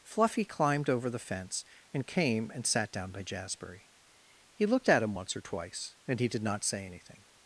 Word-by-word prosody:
Fluffy 225 0 +2
climbed 145 -4 +2
over 125 -1 +2
the 120 0 -5
fence 95 -4 -5 0.3
and 135 -3 -2
came 115 -11 +1
and 120 - -9
sat 115 -4 +4
down 95 -2 -6
by 100 +1 -9
Jazbury. 90 - -8 0.6
He 210 - +2
looked 255 +4 +3
at - - +9
him 105 -2 -1
once 90 -1 -4
or - - -6
twice, - - -7
and 125 -3 -1
he 125 - +3
did 120 -2 -3
not 105 -1 -1
say 100 -2 0
anything. 90 -2 -17
120 Hz, 200 wpm, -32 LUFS, 100-145 Hz, 0.6 s, at